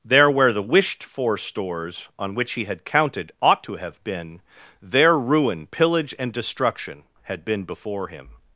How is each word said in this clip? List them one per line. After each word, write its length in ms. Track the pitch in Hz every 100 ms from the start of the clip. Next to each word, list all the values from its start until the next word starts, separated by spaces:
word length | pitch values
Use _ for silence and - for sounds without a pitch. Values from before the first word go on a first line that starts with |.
There, 280 | 113 135 147
where 200 | 135 131
the 100 | 104
wished 400 | 101 175 190 -
for 340 | - - 123 101
stores 720 | - - 95 85 85 85 - -
on 180 | 98
which 180 | 107 120
he 120 | -
had 200 | 104 92
counted 460 | - 151 151 104 82 _
ought 220 | 139 202
to 100 | -
have 280 | 95 90 -
been, 380 | 110 92 82 82 _ _ - _
there 360 | 95 123 165 160
ruin, 500 | 120 156 131 82 78
pillage 480 | - 165 165 147 -
and 160 | 127
destruction 720 | 120 - - 123 - - 71 _ _
had 220 | - 92
been 180 | 95 107
before 440 | 90 87 110 101 92
him. 220 | 78 65 58 _